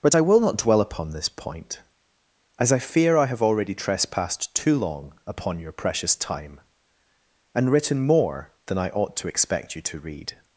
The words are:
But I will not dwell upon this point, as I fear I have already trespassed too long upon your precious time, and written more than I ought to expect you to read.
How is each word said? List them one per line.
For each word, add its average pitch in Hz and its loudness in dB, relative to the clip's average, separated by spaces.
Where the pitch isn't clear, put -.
But 151 6
I 160 6
will 196 6
not 196 0
dwell 110 4
upon 82 -4
this 76 -8
point, - -12
as 120 2
I 131 4
fear 165 2
I 143 4
have 123 -4
already 107 2
trespassed - -4
too 151 2
long 73 -6
upon 85 -6
your 80 -12
precious - -2
time, 73 -8
and 127 2
written 139 2
more 92 2
than 95 -2
I 92 -2
ought - -4
to - -6
expect - -4
you 80 -12
to - -8
read. 73 -12